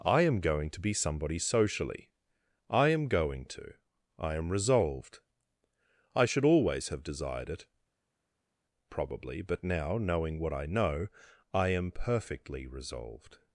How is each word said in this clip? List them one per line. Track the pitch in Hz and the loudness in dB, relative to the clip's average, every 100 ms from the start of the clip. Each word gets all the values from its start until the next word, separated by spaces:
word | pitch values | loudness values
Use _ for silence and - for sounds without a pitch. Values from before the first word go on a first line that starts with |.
I | 90 123 | 4 4
am | 170 110 | 4 4
going | 82 76 78 | 2 2 -2
to | - | -4
be | 104 | -2
somebody | 104 82 76 76 85 | 0 -2 -2 -4 -2
socially. | - 117 107 - 67 - - _ _ _ _ _ _ | 0 4 2 2 -6 -6 -14 _ _ _ _ _ _
I | 117 147 | 2 4
am | 160 143 | 2 2
going | 98 76 67 | 2 2 -2
to. | 64 - - - _ _ _ - | -10 -14 -14 -18 _ _ _ -6
I | 80 | -4
am | 78 82 | -2 0
resolved. | 101 101 127 82 65 - - _ _ _ _ _ _ _ _ _ | 0 4 4 4 -2 -12 -20 _ _ _ _ _ _ _ _ _
I | - | 2
should | 123 - | 2 4
always | 143 165 95 69 - | 6 6 6 0 -4
have | 71 | -8
desired | 71 71 71 64 64 | -6 -6 -4 -4 -6
it, | 80 - _ _ _ _ _ _ _ _ _ _ _ _ | -10 -12 _ _ _ _ _ _ _ _ _ _ _ _
probably, | - 69 65 64 71 | -8 -6 -6 -8 -10
but | 92 87 | -6 -4
now, | 90 87 73 110 | -2 -2 -2 -2
knowing | 95 85 80 80 | 0 0 -2 -2
what | 80 | -4
I | 71 | -4
know, | 73 104 95 73 98 - - _ _ | -2 0 0 0 -6 -10 -20 _ _
I | 95 95 | 0 2
am | 90 90 | 0 -2
perfectly | - - 120 - 67 - 67 65 | -4 -2 -2 -2 -10 -8 -10 -10
resolved. | 65 64 62 58 55 - - _ | -10 -10 -10 -10 -14 -20 -20 _